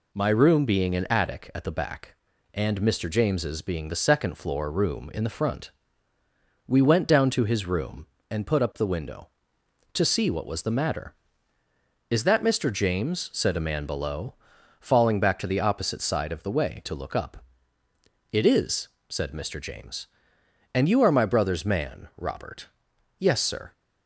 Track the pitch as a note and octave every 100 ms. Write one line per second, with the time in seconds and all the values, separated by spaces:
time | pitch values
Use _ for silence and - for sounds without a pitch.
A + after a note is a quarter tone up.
0 | _ G2 G2+ G#2+ D3+ D#3 C3 G2 F#2 F2+
1 | F#2 A2+ E2+ - - - - D#2+ C#2 -
2 | - _ _ _ _ - G#2+ G2 A2 -
3 | F2 F#2+ A2 F#2 D#2 D#2+ - E2 D#2 E2
4 | - D3 F#2+ - E2 C#2+ D2+ D#2+ G2 A#1+
5 | A#1 - A2 - D3 - - _ _ _
6 | _ _ _ _ _ _ - C3 C3+ E3+
7 | - D3 C3+ B2+ A2 A2+ F2+ F2+ B1+ C#2
8 | - _ _ G#2+ G#2 D3+ A#2+ - G#2 F2
9 | C#2+ - - _ _ _ _ _ _ -
10 | E3 - G#3+ - - D2+ A2 A#2 D#3 -
11 | - _ _ _ _ _ _ _ _ _
12 | _ A#2 C#3 A3 F#3 - - G#2 F#2+ F#2
13 | C3 F3 - - G2+ E2 D#2+ D2+ D2 C#2+
14 | D2 D2 A#2 _ _ _ _ _ - B2+
15 | A#2 G#2 G2 F#2+ F#2 F#2+ G#2 G2+ F#2+ -
16 | - E2 D2+ E2 G2 C3 A#2 G#1+ - D2
17 | C2+ B2 - - - _ _ _ _ _
18 | _ _ _ A2 B2 C4+ - - - _
19 | _ - D#2+ D#2 - D2+ - A1 - -
20 | - _ _ _ _ _ _ B2 D3 B3
21 | A3 C#3 G#2 A#2 F#2+ F2 F#2+ F#2 C#2 -
22 | - - E2 - - - - _ _ _
23 | _ _ F#3 C3 - - - _ _ _